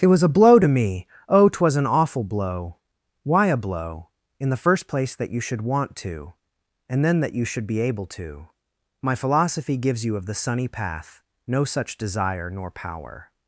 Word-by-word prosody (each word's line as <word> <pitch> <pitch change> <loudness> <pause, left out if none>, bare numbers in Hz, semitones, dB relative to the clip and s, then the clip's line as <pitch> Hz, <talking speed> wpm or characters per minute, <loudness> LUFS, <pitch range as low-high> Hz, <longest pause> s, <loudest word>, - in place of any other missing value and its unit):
It 185 - +6
was 185 -1 +6
a - - +7
blow 220 +9 +9
to 230 - +5
me! 105 -10 0 0.2
Oh 200 +1 +7
'twas 170 -6 +1
an 145 -1 +1
awful 140 -3 +1
blow." 90 -4 -6 0.5
"Why 185 +8 +3
a 165 -7 +2
blow?" 85 -6 -8 0.3
"In 135 0 -3
the 130 - 0
first 180 - +1
place 130 -4 -3
that - - -7
you 120 +1 -5
should 120 -1 -5
want 135 +5 -3
to, 85 -3 -11 0.5
and 130 +3 -1
then 170 +1 +3
that 140 - -2
you 120 - -3
should 115 -2 -5
be 110 +1 -3
able 115 -5 -3
to. 80 -4 -14 0.5
My 130 0 -1
philosophy 150 +3 0
gives 125 -2 -2
you 110 -2 -2
of 100 -3 -7
the 105 - -7
sunny 120 +3 -3
path 90 -10 -9 0.3
no 135 +4 0
such 140 -2 -5
desire 95 -4 -4
nor 95 -1 -10
power." 80 -4 -13
120 Hz, 195 wpm, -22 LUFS, 95-145 Hz, 0.5 s, blow